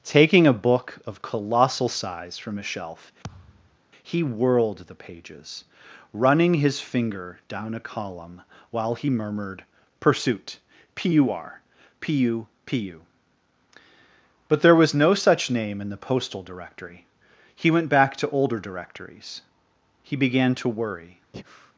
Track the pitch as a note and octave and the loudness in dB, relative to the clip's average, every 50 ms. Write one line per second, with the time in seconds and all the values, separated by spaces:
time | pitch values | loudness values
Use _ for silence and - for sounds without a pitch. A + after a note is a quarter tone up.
0 | _ - - C#3+ D#3 D#3 - F3+ E3 D3 B2 G2+ - B2 B2 B2+ - - - - | _ 4 6 6 6 8 8 6 6 6 4 4 2 2 2 2 0 -8 -18 -14
1 | _ A2+ G2 - - - - A2+ G#2 G#2 A#2 A#2+ B2+ B2+ - - C3 A#2 - - | _ -14 -12 -12 -10 -8 -6 -6 -4 0 4 4 4 4 2 -2 -2 -2 -2 -6
2 | - G2 F2 E2+ F2 F2+ F2+ - - A2+ G#2 G2+ G2+ - - G2+ F2 E2 E2 - | -8 -8 -8 -10 -12 -12 -14 -14 -10 -10 -10 -8 -8 -10 -10 -10 -10 -12 -12 -16
3 | - - _ _ _ - - - - - _ _ _ _ _ _ _ _ _ _ | -18 -20 _ _ _ -18 -18 -18 -20 -20 _ _ _ _ _ _ _ _ _ _
4 | _ - - E3+ E3 C#3 A2+ G#2+ B2 B2+ B2+ B2 A2+ G#2+ G2+ F#2 F2 - F2 _ | _ -4 -2 -2 -2 -2 0 0 2 4 4 4 2 0 -2 -8 -14 -20 -20 _
5 | - - F2+ E2+ E2+ - F2 C#2+ - - - - - _ _ _ - - - - | -18 -18 -18 -16 -18 -18 -20 -18 -18 -16 -18 -18 -18 _ _ _ -20 -20 -20 -20
6 | - _ - G#2 A#2+ C3 C#3+ D#3+ E3+ F3 F3 D3+ C#3+ C#3+ C3+ - - - - B2+ | -20 _ -4 2 4 4 6 6 4 4 4 4 2 0 0 -2 -10 -4 -2 -2
7 | A#2 A2+ G2 F#2+ F2+ F2+ F2 - _ _ G#2+ G2 G#2+ A2 A2+ A2+ - - - A2+ | -2 -2 -6 -8 -12 -14 -16 -20 _ _ -10 -8 -8 -8 -10 -10 -12 -10 -10 -8
8 | G#2 G2 F2+ F2 E2 E2+ F2 F2+ - _ - - - _ - A#2 A2 A2 A#2+ - | -8 -8 -10 -14 -14 -16 -18 -20 -20 _ -20 -20 -18 _ -4 -2 -2 -2 -2 -4
9 | - C#3+ C3 A2 G#2+ G#2 G#2 G#2 G2+ F#2+ F#2+ F2+ - _ _ _ _ _ _ _ | -4 -4 -2 -2 -4 -4 -6 -6 -6 -8 -10 -14 -18 _ _ _ _ _ _ _
10 | - D#3 B2+ - - A#2 A2 F#2 _ - - _ _ _ _ _ _ _ _ - | 2 2 2 2 0 -2 -2 -2 _ -18 -20 _ _ _ _ _ _ _ _ -6
11 | - F#3 D#3+ D3+ C#3 A#2 G2 E2+ D2+ - - - _ _ _ _ _ _ _ _ | -2 2 4 4 4 2 0 -6 -10 -14 -18 -20 _ _ _ _ _ _ _ _
12 | - - D#3 C#3 B2+ A#2 A2+ A2+ A2 _ _ _ _ - D3 B2 G#2 F#2 E2+ D#2+ | -6 -4 0 0 0 0 0 -4 -6 _ _ _ _ -6 -4 -4 -4 -6 -12 -16
13 | E2 _ _ _ _ _ _ _ _ _ _ _ _ _ _ - _ _ _ _ | -20 _ _ _ _ _ _ _ _ _ _ _ _ _ _ -20 _ _ _ _
14 | _ _ _ _ _ _ _ _ _ _ D#3 D3 - E3+ E3+ E3 E3 D3+ - C#3+ | _ _ _ _ _ _ _ _ _ _ 0 4 6 6 8 8 6 4 4 2
15 | D3 E3+ G3+ G3 - G3+ E3+ - - - B2+ A#2 A2 G#2 G2+ G2+ G2+ G2+ G2 F#2+ | 4 4 2 4 4 2 2 2 0 -2 -2 -2 -2 -4 -6 -6 -8 -8 -10 -12
16 | - - C3 B2+ B2 - - G2+ F2+ F2+ F#2 F2+ F2 E2 _ - F#2 F2 F2 F2 | -4 -2 -2 -2 -2 -6 -12 -14 -14 -14 -16 -16 -16 -18 _ -16 -16 -16 -16 -20
17 | _ _ _ _ _ _ _ _ _ _ _ _ - E3 D#3+ E3+ E3 C#3 D3+ C3+ | _ _ _ _ _ _ _ _ _ _ _ _ 2 2 2 2 2 2 4 4
18 | C3+ C3+ - - - D3 C#3+ C#3 C3+ C3 A#2+ G#2+ F2+ G2+ F#2 F2+ E2 _ _ - | 4 4 2 -6 -6 -2 0 0 0 0 -2 -6 -6 -10 -12 -12 -12 _ _ -16
19 | F#2 E2+ D#2+ - - - - - _ _ _ _ _ _ _ _ _ _ _ _ | -16 -16 -18 -20 -18 -18 -18 -18 _ _ _ _ _ _ _ _ _ _ _ _
20 | _ - D3 C3 C#3 B2+ A#2+ C3 B2+ B2+ B2+ - - B2+ A2 G#2+ A#2 G#2+ F#2+ E2+ | _ -8 -2 0 0 2 4 4 4 4 2 2 -2 -4 -2 -2 -6 -6 -6 -10
21 | E2 F2 F#2 _ _ _ - A2+ - - - - _ _ _ | -14 -20 -20 _ _ _ -16 -16 -16 -16 -20 -20 _ _ _